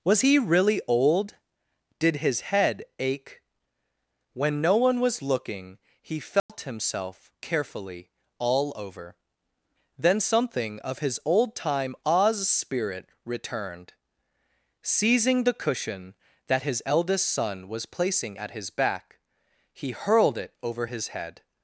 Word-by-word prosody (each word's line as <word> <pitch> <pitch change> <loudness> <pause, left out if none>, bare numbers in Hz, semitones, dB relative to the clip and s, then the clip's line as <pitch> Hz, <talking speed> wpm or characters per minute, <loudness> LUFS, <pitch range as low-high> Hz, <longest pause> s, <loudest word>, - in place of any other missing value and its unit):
Was 200 +4 +5
he 280 +2 +7
really 200 - +3
old? 150 - +3 0.6
Did 165 -1 +3
his 135 -5 0
head 200 0 +1
ache? 135 +1 -4 0.9
When 145 +2 -1
no 170 +6 +4
one 250 +2 +4
was 250 -6 +1
looking, 105 -9 -4 0.2
he 160 -1 -6
felt 200 +7 -2
himself 105 -6 -5
carefully 95 - -5 0.3
all 135 +4 +1
over. 95 -4 -11 0.8
Then 180 +5 +4
something 215 - 0
of 130 +1 -7
his 140 -5 -2
old 220 +9 +2
time 135 -4 -2
Oz 195 +5 +3
spirit 105 - 0 0.2
returned. 105 -7 -7 0.9
Seizing 245 +3 +4
the 245 0 +3
cushion 100 - -4 0.3
that 130 0 +2
his 135 -5 -1
eldest 190 +3 +2
son 95 -3 -2
was 110 +2 -6
placing 175 - -1
at 105 +1 -8
his 105 -5 -7
back, - - -2 0.5
he 130 -3 -6
hurled 220 - +3
it - - -7
over 120 0 -3
his 115 -2 -5
head. - - -9
140 Hz, 130 wpm, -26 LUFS, -, 0.9 s, he